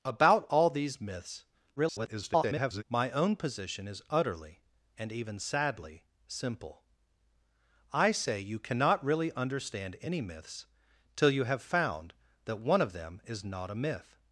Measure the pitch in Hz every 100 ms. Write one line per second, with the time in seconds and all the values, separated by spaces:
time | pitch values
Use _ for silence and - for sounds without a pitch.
0 | 135 120 160 214 - 147 165 143 143 131
1 | 101 92 - - _ _ _ 139 160 -
2 | 220 107 92 160 120 117 135 90 - 117
3 | 123 131 185 208 156 110 92 - 101 98
4 | - 151 147 82 78 80 _ _ _ -
5 | 110 113 110 104 - 143 147 117 78 80
6 | _ _ _ - 127 117 78 - _ _
7 | _ _ _ _ _ _ _ _ _ 143
8 | 196 208 - 104 98 110 - 120 147 185
9 | 135 156 165 - 127 139 - 104 95 90
10 | 156 175 101 80 - - - _ _ _
11 | _ - 147 135 120 131 - 175 151 78
12 | 82 - _ _ - 107 117 190 123 87
13 | 82 92 - 110 101 92 92 104 151 123
14 | - _ _